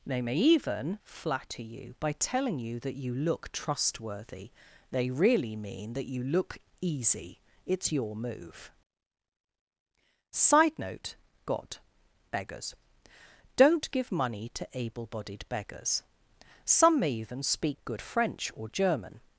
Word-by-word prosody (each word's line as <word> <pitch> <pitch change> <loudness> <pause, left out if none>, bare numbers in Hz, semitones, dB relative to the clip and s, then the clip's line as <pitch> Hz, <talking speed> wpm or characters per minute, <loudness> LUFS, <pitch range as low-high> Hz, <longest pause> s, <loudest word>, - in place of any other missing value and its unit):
They 130 -2 -2
may 120 +1 -2
even 210 - +3
flatter 130 -6 -5
you 115 +1 -13
by 155 -1 -1
telling 250 - 0
you 120 0 -6
that 130 +1 -6
you 130 -2 -5
look 155 +6 -2
trustworthy. 115 -7 -3 0.4
They 125 -1 0
really 150 - +3
mean 105 +1 -9
that 135 +1 -5
you 125 -2 -5
look 170 +8 -1 0.2
easy. 145 - 0 0.3
It's 185 -2 0
your 115 -8 -2
move. 115 +1 -9 1.6
[Side 310 +1 +7
note - - -8 0.3
god: - - -4 0.5
BEGGARS] - - -6 0.8
Don't 300 +4 +7
give 255 -3 -2
money 120 - -2
to - - -6
able 120 -2 -6
bodied 105 -2 -9
beggars. - - -2 0.6
Some 330 -2 +8
may 150 - +1
even 125 +3 -6
speak 145 +1 0
good 115 -4 -6
French 235 -1 -1
or 110 - -9
German. 160 - -1
130 Hz, 125 wpm, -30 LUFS, 115-185 Hz, 1.6 s, Some